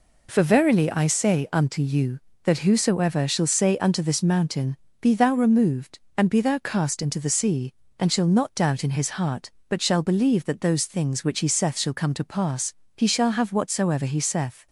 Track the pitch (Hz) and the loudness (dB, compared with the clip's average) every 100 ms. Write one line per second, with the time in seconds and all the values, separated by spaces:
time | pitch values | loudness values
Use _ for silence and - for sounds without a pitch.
0 | _ _ - - 156 233 311 208 156 160 | _ _ -2 0 4 4 6 4 2 0
1 | 156 - 220 170 139 165 147 - 139 143 | 0 2 2 0 0 0 0 0 -2 0
2 | 131 127 - _ - 156 165 220 - 180 | -2 -4 -14 _ 0 2 2 2 2 0
3 | 175 160 139 - 160 - 190 190 190 180 | 0 0 -2 -2 -2 2 0 2 0 0
4 | 160 151 175 180 165 143 131 135 - _ | -2 0 0 2 0 -2 -4 -6 -14 _
5 | 240 214 247 262 240 226 202 131 135 - | 0 2 2 2 2 4 2 0 -8 -20
6 | - - 202 220 240 277 - 202 147 - | -10 -2 2 2 0 -2 -2 -2 -2 -2
7 | 147 151 143 - 226 143 127 _ - - | -4 -4 -2 0 0 -2 -4 _ -20 -2
8 | 185 - 175 202 277 - 160 135 143 135 | 0 2 2 2 0 0 0 0 -2 -2
9 | 147 - 170 123 - - _ 190 - 175 | -4 -4 -4 -4 -10 -20 _ -4 0 0
10 | 165 190 262 214 156 143 175 160 - 180 | 2 2 2 2 -2 -2 0 0 -2 -4
11 | 143 135 151 131 156 - 170 - 151 135 | -2 -2 -4 -2 -2 0 -2 -2 -6 -2
12 | 151 139 147 196 180 135 - - - - | -4 -4 -6 -4 -4 -4 -8 -10 -20 -2
13 | 214 - 233 220 226 202 - - 190 143 | -2 2 0 0 -2 -2 -4 -2 0 0
14 | 135 151 - 170 131 - _ | -2 -2 -2 -4 -4 -8 _